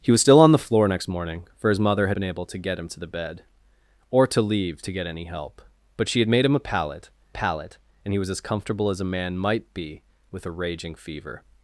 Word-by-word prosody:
He - - +2
was 115 -1 +7
still 140 +4 +10
on 160 0 +10
the 155 - +8
floor 110 -6 +2
next 95 -2 -3
morning, 85 -2 -7
for 110 - 0
his 105 -1 +2
mother 105 -1 +2
had 100 +1 -2
been 100 - -5
able 90 -2 -6
to - - -11
get 95 0 -5
him 85 0 -10
to - - -12
the 85 - -11
bed, 80 0 -9 0.7
or 130 +1 +5
to 120 - +1
leave 100 -7 -2
to 95 - -8
get 90 -2 -5
any 85 0 -10
help; 85 -5 -12 0.4
but - - -2
she 120 - +2
had 115 - +2
made 120 +3 +4
him 140 +1 +4
a 145 - +1
pallet - - -5 0.2
pallet, - - -5 0.3
and 100 - -3
he - - 0
was 95 -1 -4
as 95 - -4
comfortable 105 -1 -4
as 95 -1 -3
a - - -4
man 90 -1 -4
might 105 +4 -3
be 80 -4 -11 0.3
with 95 0 -13
a - - -6
raging 85 -1 -7
fever. 75 -1 -13
95 Hz, 255 wpm, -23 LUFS, 85-105 Hz, 0.7 s, still